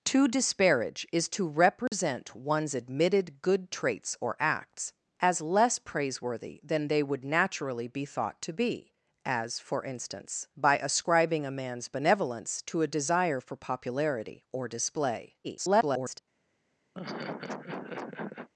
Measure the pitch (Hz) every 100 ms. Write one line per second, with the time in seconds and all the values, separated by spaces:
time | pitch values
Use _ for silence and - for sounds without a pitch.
0 | - 269 277 254 - - 185 131 92 -
1 | - 165 165 - 170 147 180 - 247 202
2 | 170 120 - 104 135 156 151 131 123 135
3 | 175 196 175 139 185 196 185 - 143 101
4 | - - 120 - 156 127 - - - _
5 | _ _ 180 175 156 196 240 - - 160
6 | 139 123 123 113 - - 147 156 147 151
7 | 143 139 135 160 190 - 139 120 120 139
8 | 139 - 110 - - 165 240 120 - _
9 | _ _ - 123 117 - - 135 - 123
10 | - - - - - - 143 139 135 -
11 | - 165 165 160 139 135 131 123 - 131
12 | 151 202 151 117 - - - 170 156 156
13 | 139 175 180 135 - 135 - 127 127 127
14 | 156 123 104 - _ 131 120 117 - -
15 | 139 107 - _ 143 - 175 202 151 127
16 | 127 - _ _ _ _ _ _ _ -
17 | 180 - - - - - - - - -
18 | - - - - -